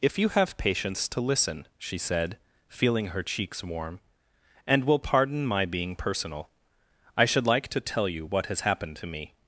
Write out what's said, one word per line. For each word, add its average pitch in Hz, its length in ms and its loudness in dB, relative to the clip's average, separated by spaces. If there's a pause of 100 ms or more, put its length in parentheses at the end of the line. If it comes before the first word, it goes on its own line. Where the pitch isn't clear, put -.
"If - 160 2
you 208 120 2
have - 280 2
patience 95 520 -2
to - 120 -4
listen," 120 460 0 (100)
she - 220 -8
said, 85 400 -2 (280)
feeling 117 400 0
her 90 140 -6
cheeks - 420 -6
warm, 82 360 -8 (680)
"and 135 200 4
will 147 120 6
pardon 139 480 2
my 101 200 2
being 90 300 -4
personal, 78 540 -6 (680)
I 117 100 8
should 123 200 2
like 117 220 4
to - 120 -4
tell 104 300 -2
you 80 160 -6
what 92 220 0
has - 160 -4
happened 87 360 -2
to 90 100 -10
me. 78 280 -10 (120)